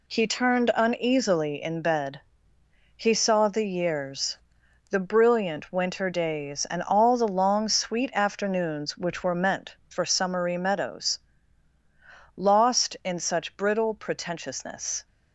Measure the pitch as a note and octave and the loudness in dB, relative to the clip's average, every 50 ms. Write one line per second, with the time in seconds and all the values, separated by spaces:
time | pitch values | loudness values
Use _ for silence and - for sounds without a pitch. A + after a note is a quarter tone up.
0 | _ _ - A#3 A3+ G#3+ - - B3 B3+ B3 B3 A#3+ A3+ - - A3+ A#3 A#3+ - | _ _ 0 0 0 0 0 0 2 2 4 4 2 2 2 2 2 2 0 0
1 | - A#3+ B3+ C4+ A#3 G#3+ F#3 D#3+ D#3 D3+ D3 - - E3 E3 E3 D#3 E3+ D#3+ D3+ | 0 2 2 2 4 2 2 2 2 -2 -4 -6 -6 -6 -6 -2 0 0 0 0
2 | C#3 C#3 C#3 - _ _ _ _ _ _ _ _ _ _ _ _ _ _ _ - | -2 -4 -8 -12 _ _ _ _ _ _ _ _ _ _ _ _ _ _ _ -2
3 | - A3+ A3 - - A#3 A3 G#3+ G#3+ G#3 F#3+ A3 A3 G3+ F#3 F3+ F3 E3+ D#3 D3 | 2 2 2 4 4 2 4 4 4 2 2 -2 -2 -2 -2 0 0 0 0 -2
4 | C#3 C3+ C#3 - - - - _ _ _ _ _ _ _ _ _ _ _ - G3 | -4 -6 -6 -6 -6 -6 -6 _ _ _ _ _ _ _ _ _ _ _ -2 -2
5 | F#3 F3+ G#3+ A3 A3+ A#3 A#3+ A3+ G3+ F3 D#3 C#3+ - - - F3+ F3+ F#3 - - | -2 2 4 6 6 6 6 4 2 -2 -4 -6 -8 -4 -2 -2 0 -2 -2 -2
6 | G3 F#3 F3 F3 E3+ D#3+ D#3 D3+ C#3+ C#3+ C#3+ C#3+ - - E3+ F3 - - G3 G#3 | -4 -2 0 0 0 0 -2 -4 -6 -8 -6 -8 -6 -4 -4 -6 -2 2 4 4
7 | A3+ A#3+ B3+ A#3+ A#3 G#3 F#3 F#3 F#3+ G3 G3+ G#3+ A3 G#3 - - - - A3+ A#3 | 6 4 4 2 0 0 2 2 2 2 2 0 0 0 -2 -2 -2 -2 -2 -2
8 | C4 B3+ - G3+ G3+ G3+ - - G#3 G3 F#3+ F#3 F3 D#3+ D3+ D3 D3 D3 - - | -2 -2 0 0 0 0 -2 -4 -4 -2 -2 -2 -2 -2 -4 -6 -6 -8 -8 -4
9 | F3+ F3 - - - F3+ F3 F3 F#3 G3 F3+ - - - - _ _ _ - - | -4 -4 -4 -2 -2 -2 0 2 2 0 0 0 -6 -16 -20 _ _ _ -4 -4
10 | E3+ - - - F#3+ F#3 F#3 F3+ F3 F3 F3 F3 F3+ F#3+ G3+ E3+ C#3 A2+ - - | -2 -2 0 -2 -2 -2 -2 -2 -2 -2 -2 -2 0 -2 0 0 -2 -6 -6 -6
11 | - - - - _ _ _ _ _ _ _ _ _ _ _ _ _ _ _ _ | -6 -6 -6 -6 _ _ _ _ _ _ _ _ _ _ _ _ _ _ _ _
12 | _ - - - - _ _ - F3+ G3 G3+ G#3+ A3+ B3 B3 - - - - - | _ -20 -20 -20 -20 _ _ 0 4 4 6 6 6 4 4 2 -2 -2 -6 -8
13 | _ F#3+ F3+ F3 - - F3+ E3 - - _ - G3 G#3 G#3 A3 A3 A3 G#3+ - | _ -6 -6 -4 -4 -2 -2 -2 -4 -6 _ -2 0 0 2 2 0 -2 -2 -6
14 | - - D#3+ - - F3 E3+ E3 - - - - - - - - - - - - | -6 -6 -6 -6 -6 -8 -8 -8 -8 -10 -10 -8 -10 -10 -12 -10 -8 -8 -8 -8
15 | - _ _ _ _ _ | -10 _ _ _ _ _